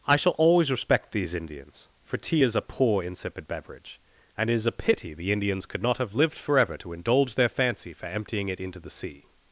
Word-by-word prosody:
I 145 Hz, -, +8 dB
shall 175 Hz, +5 st, +3 dB
always 165 Hz, -1 st, +5 dB
respect 125 Hz, -, +1 dB
these 95 Hz, -6 st, -3 dB
Indians, 75 Hz, -5 st, -9 dB
for -, -, -5 dB
tea 160 Hz, -4 st, +2 dB
is 125 Hz, -4 st, +4 dB
a -, -, +3 dB
poor 110 Hz, -8 st, +1 dB
insipid 90 Hz, +1 st, -8 dB
beverage, -, -, -11 dB, 0.4 s
and 110 Hz, +1 st, 0 dB
it -, -, +3 dB
is 115 Hz, 0 st, 0 dB
a -, -, +4 dB
pity 175 Hz, -, 0 dB
the 85 Hz, +6 st, -2 dB
Indians 100 Hz, -2 st, -1 dB
could -, -, -7 dB
not 120 Hz, 0 st, +2 dB
have 115 Hz, -5 st, -4 dB
lived 155 Hz, +4 st, +3 dB
forever 145 Hz, -2 st, +2 dB
to 85 Hz, -, -11 dB
indulge 120 Hz, +10 st, +2 dB
their 125 Hz, -2 st, +4 dB
fancy 125 Hz, -1 st, -1 dB
for -, -, -10 dB
emptying 100 Hz, +1 st, -4 dB
it 95 Hz, 0 st, -4 dB
into 95 Hz, -1 st, -8 dB
the -, -, -14 dB
sea. 70 Hz, -1 st, -6 dB
110 Hz, 220 wpm, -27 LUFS, 90-130 Hz, 0.4 s, I